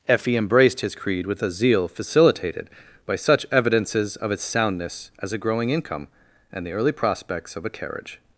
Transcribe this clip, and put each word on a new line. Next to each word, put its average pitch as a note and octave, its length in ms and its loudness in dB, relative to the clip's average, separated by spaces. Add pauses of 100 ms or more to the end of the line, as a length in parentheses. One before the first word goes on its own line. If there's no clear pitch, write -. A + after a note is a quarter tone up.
Effie A#2+ 280 2
embraced A#2 460 4
his G#2 140 -4
creed F2+ 320 -4
with G2 180 -4
a G2 80 -2
zeal F#2+ 360 2
facilitated - 800 2 (360)
by F#2+ 100 -2
such C#3 360 2
evidences A2 640 2
of G#2 140 -4
its G2+ 120 -2
soundness F#2+ 680 -2 (100)
as F#2+ 120 -6
a A2 40 -4
growing A2+ 340 -2
income E2 360 -4 (460)
and F2 120 -8
the E2+ 80 -6
early A#2 180 0
prospects F#2 680 -4
of E2 80 -10
a A2+ 40 -6
carriage. - 500 -10 (180)